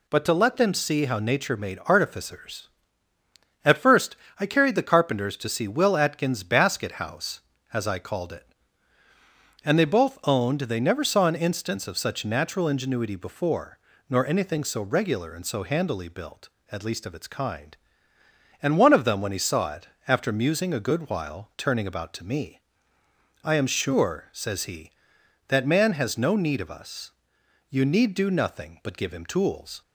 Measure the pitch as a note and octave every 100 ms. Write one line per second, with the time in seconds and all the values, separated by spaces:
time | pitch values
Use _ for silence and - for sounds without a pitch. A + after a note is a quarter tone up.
0 | _ D3 D3 E3+ A#3+ B3+ A3+ F3+ - D3+
1 | C3+ A2 G#2+ C#3 - A2 G2+ F#2+ - G3
2 | D#3 G2 - F2+ - - - _ _ _
3 | _ _ _ _ _ _ D3 D3 C4 A#3+
4 | - - - - G3 C#4+ C#4 F#3+ - E3+
5 | E3+ G2+ G2+ - A2 - G#2+ B2 G3 F3
6 | D3 - C3+ B2+ - B2 - - F2 -
7 | D#2+ - - - _ _ _ A2+ G2+ F#2
8 | - G2+ F2 F2 _ _ _ _ _ _
9 | _ _ _ _ _ _ D3 D#3 D#3 G#3
10 | C4+ - D3 C3 A#2+ C#3+ B2+ A2+ C#3 C4+
11 | C#4+ G#3 E3+ E3 E3+ F3 - G3 - F2+
12 | A#2 - G#2+ A#2 E3 G3+ E3 C#3 C3 B2
13 | A2 F#2+ F#2+ - F3 B2+ - - _ _
14 | _ B2+ C3 F#3 F#3+ D3+ C#3+ A2+ G2+ D#3+
15 | G3+ A2 E2 E2 F2+ G#2+ F#2 D3+ F#3+ G2+
16 | F2 - D#2+ - - _ _ G2+ G#2+ A2+
17 | - E2 - - C3 D#2 D2+ - _ _
18 | _ _ _ _ _ _ C#3+ D#3+ C4+ D4
19 | A#2+ G2 G2+ F#2+ - C3 E2 D#2 - _
20 | - C3 - G#2+ B2 D#3 F#3 C#3 G2+ E3
21 | D3+ F#2 D2+ D#2+ G#2 - - A#2+ G2 F2
22 | D#2+ - F2 D3 B2+ - _ _ _ _
23 | _ _ _ _ D3+ D#3 C3 - - C4
24 | G#2 D2+ - - - E2+ - E2 D#2+ _
25 | _ _ _ _ _ C3+ C3+ F3 A3 D3+
26 | A#2+ - C3 G#3+ D#3+ C3 E2+ C#2+ - -
27 | - _ _ _ _ _ _ C3+ C3+ F3+
28 | A#3+ F#3 G3 F3 G#2+ - D#2+ E2+ - -
29 | F#2 F2 E2 F3+ F#3+ D2+ - - _